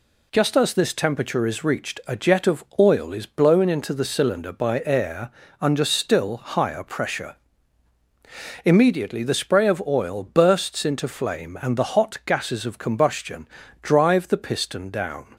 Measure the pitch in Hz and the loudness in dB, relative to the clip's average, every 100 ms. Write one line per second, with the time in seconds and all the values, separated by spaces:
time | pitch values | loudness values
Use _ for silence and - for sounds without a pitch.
0 | _ _ _ 220 202 269 233 - 165 - | _ _ _ 0 2 2 2 0 -2 0
1 | 156 139 123 127 113 110 156 120 - - | -2 -2 -2 -2 -2 -2 -2 -2 -4 -14
2 | - 117 175 185 190 151 - - 202 127 | -10 -4 2 2 2 -2 -4 4 4 4
3 | 82 104 104 - 147 175 190 156 - 139 | -2 -8 -10 2 4 6 2 -2 -4 -4
4 | 127 - 131 90 85 95 120 123 - 135 | -4 0 0 -2 -10 -4 -2 -2 0 -2
5 | 90 85 120 _ - _ 147 147 147 - | -2 -8 -12 _ -20 _ 0 0 0 -2
6 | - 202 101 117 - - 117 78 - - | 2 0 0 -8 -4 -2 -2 -4 -10 -6
7 | 113 - - - _ _ _ _ _ _ | -6 -6 -10 -16 _ _ _ _ _ _
8 | _ _ _ - - - 180 180 254 165 | _ _ _ -18 -16 -2 4 6 6 2
9 | 98 117 120 139 - 190 214 170 147 139 | -6 -6 -2 -4 2 2 2 0 0 -2
10 | 87 101 98 165 175 190 - - 156 139 | -2 -6 0 4 6 4 -2 -4 -4 -2
11 | 135 - 113 80 82 90 127 120 117 208 | -6 -4 -6 -6 -10 -6 -2 0 2 0
12 | 220 - - 156 - 117 113 - 131 113 | 0 -6 -4 -4 -2 -6 -6 -6 -6 2
13 | 151 - - - - - - _ - 147 | 0 0 -12 -14 -16 -20 -20 _ 2 4
14 | 160 185 180 202 - 113 - 95 95 107 | 6 2 0 -4 -2 -6 -6 -8 -8 -6
15 | 90 73 - | -6 -8 -14